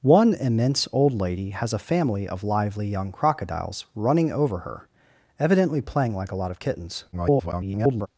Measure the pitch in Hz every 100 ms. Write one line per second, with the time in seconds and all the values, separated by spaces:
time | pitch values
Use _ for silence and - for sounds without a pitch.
0 | 127 175 226 196 127 113 127 139 - 127
1 | 143 117 90 90 98 98 117 107 - 175
2 | 147 101 95 92 104 104 104 104 104 98
3 | 95 - 151 - 85 85 87 92 - 110
4 | 110 160 160 131 143 90 71 - - _
5 | _ _ _ _ 151 190 180 147 - 147
6 | 123 95 95 95 92 90 - 101 85 -
7 | - 90 85 139 85 87 95 101 127 120
8 | 98